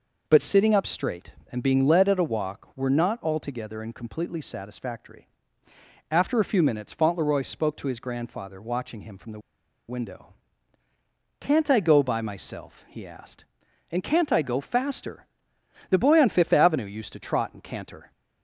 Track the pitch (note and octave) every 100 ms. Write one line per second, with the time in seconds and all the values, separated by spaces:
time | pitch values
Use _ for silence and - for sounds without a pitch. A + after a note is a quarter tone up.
0 | _ _ _ D3+ - G3 A3 G#3 - -
1 | B2+ F2 - - - B2 B2+ C3+ C3+ E3+
2 | F#3+ F#3 D#3+ A2 F#2+ G2+ - - C3+ C#3
3 | F3+ A#3 E3+ D#3 - B2 G#2+ A2 A2 -
4 | A#2 - F3 E3+ - G#2+ G2+ - C3 A2+
5 | - - _ _ _ _ _ - - _
6 | _ D#3+ F#3 A#3+ G3 G3 D3 G#2+ G#2+ -
7 | D#3+ F3 D3+ C#3+ C3+ - D#3 - C#3 A#2+
8 | B2+ A#2+ A#2 A#2+ G2 F#2+ A2+ A#2+ B2 A2
9 | F#2+ G2 A2+ G#2+ - _ _ _ - B2
10 | G#2 F2+ - _ _ _ _ _ _ _
11 | _ _ _ _ - D4+ D4+ B3 E3 D3
12 | C3+ A2+ A2 G2+ - F#2 D#2+ - - A#2
13 | F2+ E2 - - _ _ _ _ _ F3
14 | - E4 E4+ E3+ B2+ B2+ - A#3+ C#4 -
15 | - E2 _ _ _ _ _ _ - F3+
16 | B3+ D#4+ C4 - E3+ D3+ E3+ D#3 G2+ G2+
17 | G#2+ G#2 - C#3 A#2 F#2 - A2 G2 D#2+
18 | - _ _ _